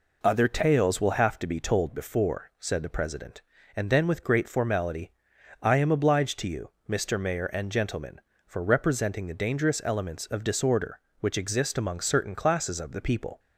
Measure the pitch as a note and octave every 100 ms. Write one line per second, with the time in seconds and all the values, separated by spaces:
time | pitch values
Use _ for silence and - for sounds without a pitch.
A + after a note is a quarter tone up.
0 | _ _ G2+ A2 A#2+ - D#3 C#3+ F#2 -
1 | G2+ G#2+ A2 - E2+ E2 - G#2+ E2 -
2 | - A#2+ F#2+ A1 - _ - F2 D#2+ -
3 | D#2 C#2+ - - _ _ _ - G2+ C3
4 | E3+ E3+ - A2+ - C3 A#2 G2 F2 D#2+
5 | F2+ _ _ _ - - A2 C3+ D3 D3+
6 | D3 D3 C#3+ - F#2+ D2+ A1 _ - G#2
7 | - G#2 F#2+ F2 F2+ G2 G2+ A2 G#2 E2
8 | C#2+ - _ _ _ F#2+ F2 B2 E3 C3
9 | G#2+ - F2+ E2+ G#2 C#3 D#3 C#3+ - G#2+
10 | F#2 D#2+ - A2 A2 - C3+ A#2 - -
11 | _ _ G#2+ - F#2+ G#2+ C#3 - G2+ F2
12 | - C#3 - F#2+ D#3 E3 - E2 D#2 A2
13 | - A#2 - - _